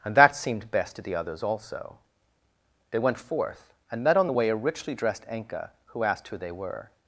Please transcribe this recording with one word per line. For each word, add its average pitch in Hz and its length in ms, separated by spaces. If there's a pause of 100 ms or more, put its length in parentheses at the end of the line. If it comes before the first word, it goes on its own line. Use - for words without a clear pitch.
And 107 120
that 143 200
seemed 110 360
best 95 260
to 110 60
the 95 140
others 82 280
also. - 540 (920)
They 113 80
went 123 200
forth, - 540 (180)
and 117 120
met 160 140
on 190 120
the 160 60
way 120 180
a 110 80
richly 131 400
dressed 110 320
enka 107 420 (140)
who - 180
asked 101 260
who 101 100
they 87 140
were. 92 380 (180)